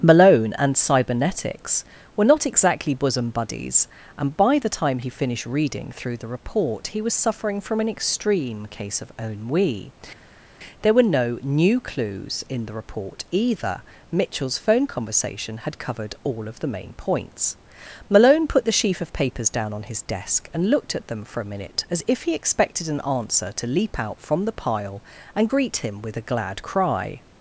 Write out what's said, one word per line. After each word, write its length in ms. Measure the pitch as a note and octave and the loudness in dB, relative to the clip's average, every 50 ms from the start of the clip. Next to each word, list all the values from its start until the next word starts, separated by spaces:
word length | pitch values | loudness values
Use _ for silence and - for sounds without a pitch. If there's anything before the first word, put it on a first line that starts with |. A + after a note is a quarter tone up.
| - | 10
Malone 520 | E3 D#3+ E3+ F#3 G3 E3+ A#2 A2 A2 - | 10 10 10 10 10 10 8 4 0 0
and 180 | - C#3+ C#3 C3+ | 0 0 2 2
cybernetics 1040 | - - - C#3+ C3 B2 - B2 A#2+ C3+ E3+ F#3+ - - - - - - - - - - - - - - - - | 0 2 4 2 2 4 2 2 2 2 0 0 -2 -6 -6 -6 -6 -6 -4 -4 -4 -4 -8 -20 -20 -20 -8 0
were 80 | - G#3 | 4 6
not 220 | A#3+ D4+ D4+ - | 6 6 6 4
exactly 480 | C4+ - - - F3+ C#3+ - - D3+ C#3 | 0 2 4 4 4 2 2 0 -2 0
bosom 380 | B2+ C#3+ C3+ B2 B2+ A#2+ A#2 | 2 0 0 0 0 -2 -2
buddies, 540 | A#2 A#2+ A2+ A2 - A#2 B2 B2+ B2+ - - - - - - - - | -2 -4 -4 -4 -6 -8 -8 -2 0 0 -2 -2 -10 -20 -20 -20 -6
and 200 | - C#3+ C#3 D3 | -4 -4 -4 2
by 200 | - G3 A#3+ C#4+ | 4 4 4 4
the 120 | D4 - G#3 | 2 0 -2
time 300 | - - E3 C#3+ C3 B2+ | -2 0 0 0 0 0
he 100 | A#2+ C3 | -4 -6
finished 360 | - - D3 B2 A#2+ A#2 - | -4 -2 -2 -2 -2 -4 -6
reading 460 | A#2 B2 D3 D#3 C#3 - A2+ A#2 B2 B2 | -4 -2 0 0 -2 -2 -6 -8 -10 -12
through 220 | - - B2 A#2+ | -8 -8 -8 -6
the 120 | A#2 - | -6 -8
report 600 | A2+ A#2+ - - - - A3 F3 B2+ G#2+ - - | -10 -10 -10 -10 -4 -2 0 0 0 -2 -4 -8
he 140 | - - G#3+ | -8 -6 -4
was 120 | G#3+ A#3 - | -4 -2 -2
suffering 460 | - - A3+ G#3+ - - G#3+ G3+ G3+ | 0 -2 -2 -2 -2 -4 -4 -4 -4
from 220 | - - A3 A3 | -4 -2 -2 0
an 80 | A3 A3+ | 0 -2
extreme 760 | G#3+ - - - - - - G#3 G#3 F#3 C#3 B2 A2 G#2 G#2 G#2+ | -4 -4 -4 -4 -4 -2 0 2 2 2 0 -2 -6 -8 -10 -12
case 320 | - - G#2 G2+ - - | -10 -10 -8 -6 -6 -8
of 100 | - - - - | -8 -10 -10 -8
ennui. 720 | A2+ A2 G#2+ G#2 G#2+ A#2 C#3+ F3+ G3+ D#3+ A2+ G2 G2+ C3 - - - - - - - - - - - - - - - - - - | -6 -6 -6 -6 -4 0 2 2 2 2 0 -4 -8 -14 -18 -20 -20 -20 -20 -20 -20 -20 -20 -20 -20 -20 -20 -20 -20 -20 -18 0
There 100 | - G#3+ | 2 6
were 100 | A3 B3 | 6 6
no 340 | B3 G#3+ D#3+ C3 A#2+ A#2+ B2 C3+ | 6 6 4 4 2 0 -2 -4
new 380 | - C#3 C#3 D3+ E3 F#3+ A#3 B3+ | -2 0 2 4 6 6 4 2
clues 640 | - - - D3+ A#2 G#2 G2 F#2+ F#2 - - - - - | -2 -4 -4 -4 -4 -2 -4 -8 -8 -8 -8 -10 -8 -6
in 160 | C3+ A#2+ A2+ | -6 -6 -6
the 80 | A2 | -6
report, 520 | G#2+ A2 - - - A2 G2 G2 - - - - | -8 -10 -10 -8 -8 -8 -8 -8 -10 -12 -10 -2
either; 500 | - G3 A#3 B3 A#3 - - G2+ F2+ - - - - - - - | -2 0 2 0 0 0 -2 -4 -4 -6 -10 -18 -20 -20 -10 -4
Mitchell's 480 | - F3+ F#3+ - - - C#3 C3 - | -2 -2 -2 -2 -2 -6 -4 -4 -4
phone 300 | - - - A3 B3 C#4 | -2 2 4 4 4 4
conversation 720 | - - B2+ A2+ G#2+ G#2+ - - G#2 - - - - A2 A2+ - | 0 -2 -6 -6 -2 -2 -2 -2 -2 -6 -8 -8 -8 -8 -6 -6
had 140 | D3+ D3 - | -8 -8 -6
covered 360 | - - A#2+ - G#2+ G#2 - - - | -8 -6 -6 -6 -6 -8 -10 -6 -4
all 240 | D3 A#2+ A2+ G#2+ | -4 -4 -4 -6
of 140 | G#2+ A2 - | -8 -6 -4
the 80 | - C#3+ | -4 -4
main 240 | G#2+ F#2+ F#2+ - - | -4 -6 -8 -12 -14
points. 600 | - - - F3+ B2 F2+ F2+ - - - - - - - - - - - - - - - - | -8 -2 -2 -2 -2 -2 -6 -6 -6 -6 -6 -6 -8 -18 -20 -20 -20 -18 -18 -18 -18 -4 6
Malone 380 | G3 G3+ A3+ B3+ D4 D#4+ D#4+ | 8 8 10 10 8 6 4
put 180 | D4 - - - | 2 2 2 2
the 60 | A#3 | 2
sheaf 300 | G#3 - - G3+ F3+ - | 0 2 2 0 0 -2
of 100 | E3+ - | -4 -6
papers 380 | - - C#3+ B2+ - - A#2 - | -2 -2 -2 -2 -2 -2 -4 -2
down 240 | - B2 A2 G#2+ G#2+ | -2 -2 -4 -4 -6
on 100 | G#2 G#2 | -8 -8
his 180 | - A2+ - | -8 -10 -10
desk 460 | - - A2 F2+ F2+ - - - - - - | -6 -6 -8 -8 -4 -4 -4 -4 -4 -4 -2
and 180 | D#3+ F3 G#3 | 0 2 2
looked 240 | C4+ B3 - - - | 2 2 0 -4 -8
at 140 | - - - | -8 -6 -6
them 160 | A#2 G#2+ G#2 | -8 -8 -8
for 160 | - - A#2+ | -8 -6 -6
a 100 | G#2 G2+ | -6 -6
minute 340 | G#2 G2+ F#2+ - - - - - | -8 -8 -10 -8 -8 -8 -6 -4
as 140 | F3+ E3 - | -6 -2 0
if 160 | - B3+ - - | 0 0 0 0
he 100 | E4+ D#4+ | -4 -4
expected 540 | - - - - - G#3 - - - E3+ | -2 -2 -2 2 2 0 0 0 -6 -4
an 140 | D#3+ D3+ C#3+ - | -4 -4 -2 -2
answer 460 | C#3+ C3+ B2+ A2 - - - F2+ F#2+ - | -2 -2 -2 -2 -2 -2 -2 -2 -2 -6
to 100 | - - | -6 -4
leap 320 | A#2+ B2+ F3 A3 G#3+ - - | -2 0 0 0 0 -2 -4
out 200 | A#2 G#2 G2 - | -4 -6 -8 -10
from 240 | - - D3+ E3+ G3+ | -2 -2 0 0 0
the 80 | A3 - | -4 -6
pile 500 | - - C#3 A2+ G#2 G2+ G2 G2 G2+ - - - - - - - | -4 -2 -2 -2 -2 -4 -6 -10 -12 -14 -16 -20 -20 -20 -6 0
and 140 | G3+ A3+ | 0 0
greet 320 | A3 C4 C#4 C4+ A3+ - - | 2 2 0 0 0 -2 -4
him 240 | - A2 G2+ G2+ | -4 -6 -6 -6
with 160 | A2 A2 G#2 A#2 | -10 -6 -8 -8
a 100 | A2 - | -4 -2
glad 340 | B2+ A#2 G2+ F#2+ G2 - - | -2 -2 -2 -4 -8 -8 -10
cry. 580 | - - F#3+ F#3+ D#3+ A#2+ F#2 G2 G#2 G2 - - - - - | -2 0 2 2 2 0 0 -2 -6 -10 -12 -18 -20 -20 -20